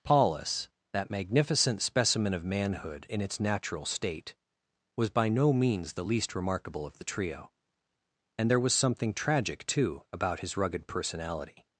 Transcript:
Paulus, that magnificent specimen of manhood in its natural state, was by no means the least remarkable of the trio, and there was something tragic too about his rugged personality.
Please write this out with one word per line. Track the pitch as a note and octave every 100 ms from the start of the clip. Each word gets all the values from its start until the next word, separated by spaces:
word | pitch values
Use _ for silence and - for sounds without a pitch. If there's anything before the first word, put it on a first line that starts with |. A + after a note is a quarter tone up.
Paulus, | - D3 A2 D#2 - - - _ _
that | G2 G2
magnificent | G2+ F#2 B2 D3 D3+ C3 G#2
specimen | - B2+ A#2+ A2+ G2+
of | F#2
manhood | F2 G2 G2+ F2+ D#2+ D2+ -
in | G#2+
its | G2 -
natural | G#2 G2+ - E2
state, | D2 - G2 D#2+ - - _ _ _ _ _ -
was | A2
by | A#2+ A2
no | A2+ D3
means | C3 B2+ G2+ D#2+
the | -
least | F2+ A#2 -
remarkable | F#2+ F#2 F#2 - D#2 D2
of | -
the |
trio, | - - F2+ C#2+ D2 _ _ _ _ _ _ _ _ -
and | A2+
there | B2
was | B2+
something | - C3 A#2+ A2+
tragic | G#2 - D3+ F2+ - -
too | - A2 C#2 _
about | F2+ F#2 F2
his | F#2 -
rugged | F#2+ F2 -
personality. | F2+ E2 E2 E2 D#2+ C#2 - _